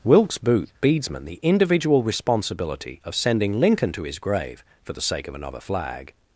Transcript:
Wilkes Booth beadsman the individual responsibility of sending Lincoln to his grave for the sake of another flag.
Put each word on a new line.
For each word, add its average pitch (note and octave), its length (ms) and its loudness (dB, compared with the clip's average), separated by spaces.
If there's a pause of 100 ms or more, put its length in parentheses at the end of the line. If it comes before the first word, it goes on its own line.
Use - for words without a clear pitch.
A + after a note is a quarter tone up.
Wilkes E3+ 360 4
Booth A2+ 420 2
beadsman C3 440 0
the D#2+ 180 -12
individual E3+ 580 4
responsibility F#2+ 1040 -4
of - 100 -10
sending G#2 460 0
Lincoln E3+ 320 2
to D#2+ 120 -8
his C#2+ 140 -10
grave D#2+ 460 -4 (180)
for - 120 -12
the C2+ 80 -10
sake C#2+ 260 -6
of C#2+ 80 -10
another C#2 240 -10
flag. C2 560 -8 (220)